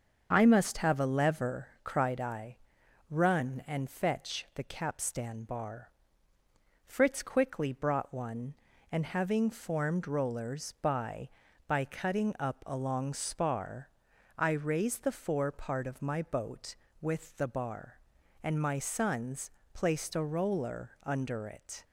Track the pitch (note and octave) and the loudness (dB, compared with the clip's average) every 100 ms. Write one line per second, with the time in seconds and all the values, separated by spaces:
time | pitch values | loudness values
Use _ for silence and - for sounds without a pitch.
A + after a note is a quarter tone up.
0 | _ _ _ F#3 A3+ A3 - - D#3+ C#3 | _ _ _ 8 10 10 6 0 2 2
1 | C3+ C3+ D3 D#3 B2 B2+ B2+ - - D3+ | 2 4 2 2 -4 -4 -12 -14 -4 0
2 | C3 B2+ B2 A2+ A2 - - _ _ - | 0 0 -4 -6 -10 -16 -20 _ _ -20
3 | _ D3+ F3 F3 C3 C3 - C#3+ C3+ - | _ 2 4 4 0 -4 -6 -4 -4 0
4 | F3 - - - - - C3 - D#3+ - | 0 0 -6 -10 -8 -10 -10 -4 -4 -2
5 | - - A#2 A2+ A2+ A#2+ A2 A#2 A#2 _ | -6 -4 -6 -8 -6 -6 -6 -10 -16 _
6 | _ _ _ _ _ _ _ _ - - | _ _ _ _ _ _ _ _ -12 4
7 | C4+ - - C4 C4 - C#3+ B2+ D3 C#3 | 4 4 0 2 2 0 -2 2 2 2
8 | - C3 A#2 A#2 B2 - _ _ _ D#3+ | 0 -6 -6 -6 -8 -12 _ _ _ -2
9 | D#3 F#3 F#3 A3 A3+ - - D#3+ D3 F3+ | 0 0 2 2 2 0 -4 0 2 0
10 | E3 D3 C3 A#2 A#2 C#3+ - - D#3 C3+ | 0 0 0 -2 -4 -6 -8 -2 0 0
11 | A2 G#2+ C3 - - _ - C#3+ C3+ - | -2 -8 -12 -16 -20 _ -2 0 0 -2
12 | F#3 G3+ G#3+ - C#3 - - C3+ C3+ C3 | -2 2 0 0 -4 -4 -6 -4 0 0
13 | C3+ C#3+ - - E3 A#2 F#2+ A2+ C#3+ _ | -2 -4 -6 -2 0 0 -4 -10 -14 _
14 | _ _ _ - D#3+ D#3 D3 D#3 A3+ - | _ _ _ -2 0 0 0 0 0 0
15 | C4+ - - D3 C#3+ - - C3 B2+ B2 | -2 -2 -2 0 0 -2 -4 -2 -2 -4
16 | C#3+ D3+ E3 C3 A2 B2 - - _ - | -4 -2 -2 -2 -2 -10 -14 -16 _ -6
17 | D#3 D#3+ - - C3+ C3 A#2+ G#2 G#2+ - | -2 -2 -6 -4 -2 -2 -4 -6 -12 -20
18 | _ _ _ - D#3+ D#3 D3+ C#3 - - | _ _ _ -8 -2 0 2 0 -2 0
19 | A3 B2 B2 C3+ - - _ - F3 D#3 | 0 0 -4 -8 -10 -16 _ -2 0 0
20 | - E3 D3+ D#3+ G3 F#3+ A#2+ A#2+ A#2+ - | -2 -2 -2 0 0 0 -2 -6 -10 -10
21 | - C#3 C3 A#2 G#2+ - - - - | -4 -2 -2 -4 -6 -12 -16 -16 -16